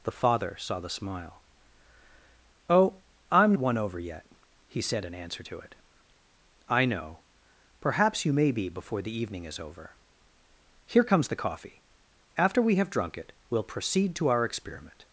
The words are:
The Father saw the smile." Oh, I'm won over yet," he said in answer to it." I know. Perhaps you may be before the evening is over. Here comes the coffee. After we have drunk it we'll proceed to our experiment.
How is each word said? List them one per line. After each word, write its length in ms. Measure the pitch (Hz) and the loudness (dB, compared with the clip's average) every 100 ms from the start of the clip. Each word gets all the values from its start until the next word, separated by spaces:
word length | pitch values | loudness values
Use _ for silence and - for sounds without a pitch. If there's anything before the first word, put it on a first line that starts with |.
The 80 | - | -6
Father 440 | - 123 117 90 87 | 0 2 2 -2 -8
saw 220 | - 92 | -8 -6
the 100 | 87 | -6
smile." 540 | - 98 92 82 - _ _ _ _ - - - - - _ _ _ - | -8 -8 -8 -12 -18 _ _ _ _ -20 -20 -20 -20 -20 _ _ _ 4
Oh, 320 | 175 190 196 _ _ _ | 6 6 2 _ _ _
I'm 220 | 175 208 190 | 4 6 4
won 200 | 127 117 | 2 0
over 220 | 104 87 | -2 -6
yet," 260 | 87 80 _ - _ _ _ | -10 -12 _ -20 _ _ _
he 140 | - | -6
said 240 | - 113 | -4 -4
in 80 | 92 | -6
answer 300 | 90 85 - | -10 -12 -12
to 180 | 90 85 | -12 -14
it." 160 | - - _ _ _ _ _ _ _ _ - | -14 -20 _ _ _ _ _ _ _ _ 0
I 180 | 120 127 | 2 2
know. 340 | 95 78 82 _ _ _ _ _ _ | 0 -6 -16 _ _ _ _ _ _
Perhaps 440 | 147 165 214 - | -2 2 2 2
you 80 | 160 | 0
may 200 | 143 147 | 2 2
be 180 | 117 92 | 2 -4
before 320 | 90 - 107 | -8 -6 -6
the 140 | 98 113 | -4 -6
evening 280 | 110 95 | -6 -8
is 160 | 82 78 | -10 -12
over. 360 | 78 82 - - _ _ _ _ _ _ _ _ - | -12 -14 -18 -20 _ _ _ _ _ _ _ _ 4
Here 180 | 233 | 4
comes 240 | 240 185 131 | 6 2 2
the 80 | - | -2
coffee. 460 | 98 82 - - _ _ _ _ _ - | -4 -6 -16 -20 _ _ _ _ _ 0
After 240 | 185 254 | 2 4
we 140 | 226 190 | 4 2
have 140 | 190 | 2
drunk 280 | 117 87 85 | -2 -4 -8
it 140 | - _ _ | -16 _ _
we'll 140 | 113 | -4
proceed 520 | - - - 190 196 160 | -2 -8 -2 0 0 0
to 120 | 147 | 0
our 180 | 120 117 | 2 0
experiment. 560 | - - 76 76 - - | -4 -12 -14 -16 -20 -20